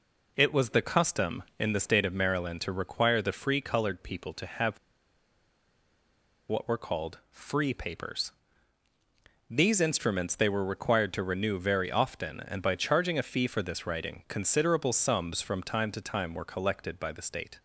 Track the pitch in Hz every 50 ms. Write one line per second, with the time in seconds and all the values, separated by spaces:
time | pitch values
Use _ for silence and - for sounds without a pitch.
0 | _ _ _ _ _ _ _ - 139 - - 139 131 117 - 117 - - - 175
1 | 165 - - - 98 85 90 87 - - _ _ 107 110 104 101 - - 113 104
2 | 95 92 90 95 95 92 92 90 87 87 85 85 - 101 92 92 92 - - -
3 | 117 117 117 113 98 101 - - - 139 139 139 - - - 117 110 101 92 -
4 | - - 98 87 - 92 82 - 95 92 - - 117 113 - - _ _ _ _
5 | _ _ _ _ _ _ _ _ _ _ _ _ _ _ _ _ _ _ _ _
6 | _ _ _ _ _ _ _ _ _ - 107 - - - 117 - - - 90 80
7 | 78 82 - - _ _ _ - - - - 147 151 139 120 - - 87 82 -
8 | - - - - - - _ _ _ _ _ _ _ _ _ _ _ _ _ _
9 | _ _ _ _ _ - _ _ _ _ 117 127 165 214 226 180 165 160 156 -
10 | - 117 98 92 87 87 - - 110 104 98 101 98 95 95 - - - 117 113
11 | 107 95 - - 95 92 92 95 104 110 101 90 87 101 101 95 92 - 67 104
12 | 127 - - _ - 80 - - - - 90 95 87 98 92 87 - - 147 165
13 | 180 180 170 147 - - - 131 123 120 - 110 92 87 82 - - 90 85 82
14 | 76 80 78 - - _ - 110 98 - - 151 156 170 170 156 - 131 117 -
15 | - - 120 95 85 85 85 - - - 101 95 - - - 113 110 107 98 110
16 | - - - 104 92 82 82 82 82 - - 95 92 98 98 - - 90 85 -
17 | 80 80 78 - - - - 85 82 - - -